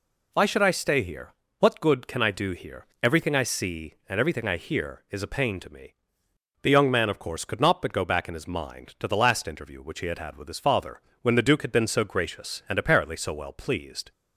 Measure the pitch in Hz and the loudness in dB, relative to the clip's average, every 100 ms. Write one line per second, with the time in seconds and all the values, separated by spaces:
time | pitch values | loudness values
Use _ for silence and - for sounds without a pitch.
0 | _ _ _ - 196 214 202 165 - 143 | _ _ _ 0 2 4 4 2 0 0
1 | 90 69 62 _ _ _ 220 - 156 131 | -2 -10 -14 _ _ _ 2 4 2 2
2 | - 127 107 101 98 87 - 65 _ _ | 0 0 0 0 -4 -4 -10 -16 _ _
3 | 123 160 160 143 123 - 98 82 78 _ | 2 2 2 0 0 -2 -4 -6 -10 _
4 | _ 95 147 143 110 87 - 135 73 65 | _ -2 0 -2 -4 -4 -4 -4 -4 -12
5 | _ 101 101 - 127 98 73 71 67 _ | _ -8 -6 -4 -4 -4 -12 -18 -20 _
6 | _ _ _ _ _ _ 131 139 139 123 | _ _ _ _ _ _ 4 6 6 2
7 | 110 98 - 82 - 110 151 - 135 101 | 0 -2 -8 -8 -8 2 2 2 -2 -4
8 | 87 87 - 82 76 87 69 64 64 - | 0 -2 -2 -10 -6 -6 -8 -14 -20 -10
9 | 104 101 123 110 - 76 71 67 69 80 | -2 2 4 2 -4 -12 -14 -14 -12 -8
10 | 87 85 76 71 76 80 143 113 - - | -6 -6 -10 -12 -14 -2 2 2 -2 -16
11 | _ _ 120 120 113 147 - 120 113 - | _ _ 2 4 4 2 2 0 2 0
12 | 107 98 82 - - - - 101 123 147 | 0 -2 -4 -8 -12 -14 -4 -4 2 2
13 | 76 80 - 76 71 - - 107 69 64 | 2 -8 -6 -6 -10 -10 -4 -4 -6 -14
14 | - _ _ | -14 _ _